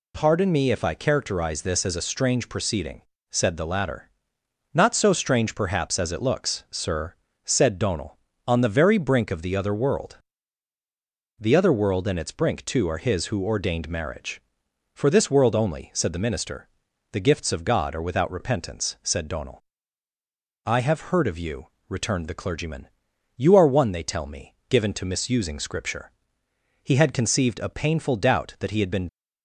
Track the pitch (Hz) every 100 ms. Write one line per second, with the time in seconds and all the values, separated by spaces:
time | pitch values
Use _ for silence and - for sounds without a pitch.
0 | _ - 151 165 196 151 135 104 87 80
1 | - 147 - 92 82 78 92 87 98 85
2 | - - 127 123 - 98 - 107 78 53
3 | _ _ _ - 101 85 80 92 92 60
4 | - _ _ _ _ _ _ 151 226 -
5 | 214 175 - 123 110 - 98 92 78 -
6 | 85 82 127 113 - - _ - - 78
7 | 82 _ _ _ - - 139 92 104 82
8 | 69 _ _ _ - 120 123 104 180 220
9 | 135 131 107 85 90 98 98 104 135 101
10 | - - _ _ _ _ _ _ _ _
11 | _ _ _ _ 107 151 190 117 101 92
12 | 95 90 78 - 160 78 - 139 87 80
13 | 127 92 - 104 95 107 90 85 80 85
14 | 73 65 - - _ _ _ _ _ -
15 | 143 190 - 139 127 104 110 69 67 -
16 | 95 85 113 - - 65 - _ _ _
17 | _ 110 98 143 - 92 85 117 73 80
18 | 85 95 87 90 - 107 - 50 - -
19 | - - 78 85 69 - _ _ _ _
20 | _ _ _ _ _ _ - 120 123 160
21 | - 180 123 85 85 67 - _ _ 92
22 | - 92 80 85 98 80 85 67 64 _
23 | _ _ _ - 143 202 156 135 120 87
24 | 85 90 73 69 - _ _ 120 104 -
25 | 92 90 - 127 87 73 - 87 - -
26 | - _ _ _ _ _ _ _ - 131
27 | 151 - 117 - 123 - 104 - 151 160
28 | - 113 127 101 - - 101 107 95 95
29 | 90 _ _ _